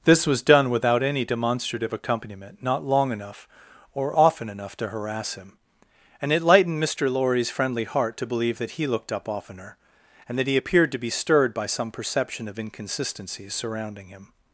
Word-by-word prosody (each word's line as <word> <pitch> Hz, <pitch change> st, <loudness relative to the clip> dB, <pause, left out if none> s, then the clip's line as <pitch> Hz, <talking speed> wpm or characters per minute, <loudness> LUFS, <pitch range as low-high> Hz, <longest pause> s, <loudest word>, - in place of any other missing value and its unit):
This 165 Hz, 0 st, +8 dB
was 140 Hz, -6 st, +2 dB
done 140 Hz, -2 st, +7 dB
without 120 Hz, +1 st, +2 dB
any 135 Hz, -2 st, 0 dB
demonstrative 120 Hz, -1 st, -2 dB
accompaniment, 105 Hz, -4 st, -6 dB
not 130 Hz, +1 st, -1 dB
long 135 Hz, -1 st, +2 dB
enough, 100 Hz, -2 st, -10 dB, 0.5 s
or 140 Hz, +3 st, -4 dB
often 155 Hz, -6 st, +5 dB
enough 100 Hz, -1 st, -11 dB
to 110 Hz, -, -4 dB
harass 110 Hz, 0 st, -5 dB
him; 95 Hz, +1 st, -19 dB, 0.6 s
and 140 Hz, +2 st, -1 dB
it 165 Hz, -, +3 dB
lightened 170 Hz, -1 st, +6 dB
Mister 155 Hz, -2 st, 0 dB
Lorry's 125 Hz, -2 st, +1 dB
friendly 125 Hz, -4 st, -1 dB
heart 115 Hz, +1 st, -2 dB
to -, -, -4 dB
believe 120 Hz, -1 st, -2 dB
that 120 Hz, +8 st, -7 dB
he 150 Hz, -, 0 dB
looked 115 Hz, -3 st, -4 dB
up -, -, -5 dB
oftener, 100 Hz, -2 st, -10 dB, 0.5 s
and 120 Hz, +2 st, -5 dB
that 130 Hz, -, 0 dB
he 135 Hz, -1 st, +2 dB
appeared 165 Hz, +3 st, +4 dB
to 130 Hz, -, -3 dB
be 120 Hz, -1 st, -6 dB
stirred 140 Hz, -2 st, +3 dB
by 105 Hz, -, -5 dB
some 115 Hz, +1 st, -2 dB
perception 120 Hz, 0 st, -3 dB
of 105 Hz, -, -13 dB
inconsistencies 100 Hz, -2 st, -6 dB
surrounding 110 Hz, -3 st, -5 dB
him. 95 Hz, +1 st, -20 dB
120 Hz, 180 wpm, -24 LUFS, 110-135 Hz, 0.6 s, This